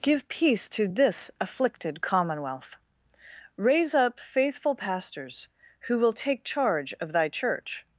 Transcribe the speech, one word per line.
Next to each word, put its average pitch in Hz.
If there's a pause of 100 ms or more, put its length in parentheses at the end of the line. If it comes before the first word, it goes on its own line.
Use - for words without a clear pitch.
Give 285
peace 269
to 214
this 196 (120)
afflicted 185
commonwealth. 151 (840)
Raise 294
up 247
faithful 277
pastors 180 (340)
who 240
will 226
take 269
charge 175
of 160
Thy 160
Church. - (140)